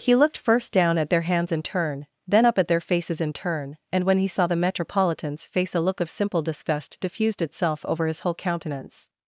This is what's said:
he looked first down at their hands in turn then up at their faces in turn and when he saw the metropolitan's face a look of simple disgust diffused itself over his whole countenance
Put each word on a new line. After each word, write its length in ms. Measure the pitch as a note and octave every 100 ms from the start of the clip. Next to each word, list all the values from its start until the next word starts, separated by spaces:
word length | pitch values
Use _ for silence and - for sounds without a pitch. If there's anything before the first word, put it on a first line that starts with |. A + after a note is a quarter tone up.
he 140 | -
looked 240 | B3 D4+ -
first 340 | - A#3+ -
down 240 | F#3+ E3+ E3+
at 140 | D3+
their 180 | E3+ E3
hands 220 | F3 F3
in 100 | D#3
turn 460 | - F#3 D#3+ C#3+ D3 _ -
then 200 | G3+
up 120 | A#3+ G#3+
at 120 | E3+
their 100 | E3+
faces 420 | - F3 - D#3+
in 120 | D#3
turn 460 | - F#3 D#3+ C#3 D3+ _
and 140 | F#3
when 140 | F3+ F#3+
he 100 | F#3+
saw 180 | - F3
the 80 |
metropolitan's 880 | E3+ F3 - E3 G3+ F#3+ D#3+ D3+ D3
face 320 | - F3+ F#3
a 60 | F3
look 180 | E3+ F#3+
of 100 | E3
simple 320 | - G3+ F3
disgust 580 | D#3 D3+ - D3 - -
diffused 420 | F3+ - A3 -
itself 420 | E3 - E3+ D3+
over 220 | - D#3+ D#3+
his 140 | D#3+
whole 140 | F#3
countenance 760 | E3+ F#3+ E3+ D#3 C#3 - - - _